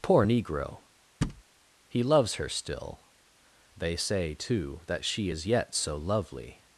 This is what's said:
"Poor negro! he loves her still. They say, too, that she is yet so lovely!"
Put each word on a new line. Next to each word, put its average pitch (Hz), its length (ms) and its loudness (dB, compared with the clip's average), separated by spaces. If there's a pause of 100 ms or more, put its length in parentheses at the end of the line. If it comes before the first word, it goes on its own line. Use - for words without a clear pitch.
"Poor 151 240 6
negro! 98 600 0 (1040)
he 120 160 0
loves 135 320 4
her 73 120 -4
still. - 640 -8 (680)
They 85 200 -2
say, 85 380 -2
too, 78 520 -4
that 85 180 -4
she 98 260 -2
is 80 180 -4
yet 117 300 0
so 76 200 -2
lovely!" 76 680 -4 (140)